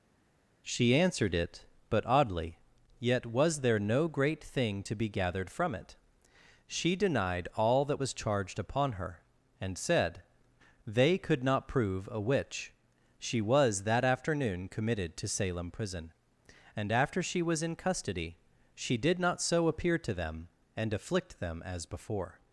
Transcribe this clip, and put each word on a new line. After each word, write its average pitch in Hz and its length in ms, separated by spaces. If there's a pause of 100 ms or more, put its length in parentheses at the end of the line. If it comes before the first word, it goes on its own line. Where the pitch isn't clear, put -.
(680)
She 120 280
answered 139 400
it - 320 (240)
but 107 160
oddly, 92 500 (420)
yet 120 280
was 147 340
there 117 180
no 117 280
great 156 360
thing 101 400
to 110 120
be 107 140
gathered 95 420
from - 240
it; - 220 (720)
she - 260
denied 101 640
all 123 280
that 135 160
was 131 140
charged 101 460
upon 135 420
her, 85 220 (360)
and 95 200
said, 92 420 (680)
They 127 300
could 156 260
not 135 240
prove 98 460
a 113 80
Witch; 104 540 (440)
she - 220
was 110 440
that 113 200
Afternoon 127 640
Committed 107 480
to 107 120
Salem 87 420
Prison; 90 420 (640)
and 104 160
after 139 320
she 175 180
was 165 220
in 165 140
Custody, 87 600 (380)
she - 220
did 170 240
not 180 200
so 170 280
appear 170 300
to 107 160
them, 82 340 (280)
and 110 160
afflict - 460
them 82 260
as 90 220
before. 90 540 (120)